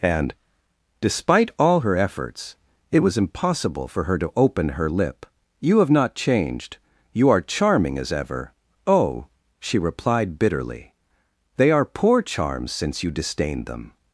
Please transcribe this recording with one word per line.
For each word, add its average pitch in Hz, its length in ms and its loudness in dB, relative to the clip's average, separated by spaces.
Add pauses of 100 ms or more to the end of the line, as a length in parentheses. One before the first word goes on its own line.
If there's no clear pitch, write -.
And, 80 320 0 (640)
despite 190 600 2
all 165 220 4
her 104 180 0
efforts, - 580 -6 (360)
it 151 100 4
was 95 160 2
impossible 92 720 -2
for 90 180 -4
her 90 120 0
to 82 180 -4
open 101 340 2
her 78 200 -2
lip. 82 360 -4 (340)
"You 202 200 2
have 143 100 2
not 143 260 2
changed; 82 640 -2 (340)
you 123 160 4
are 98 140 6
charming 101 560 0
as 65 140 -6
ever!" 65 420 -6 (340)
"Oh," 78 400 0 (320)
she - 180 -4
replied 92 600 -2
bitterly, 62 540 -2 (640)
"they 135 120 4
are 147 140 2
poor 233 380 2
charms 67 500 -4
since 76 320 -4
you 85 80 -2
disdained 73 540 -4
them." 58 260 -12 (220)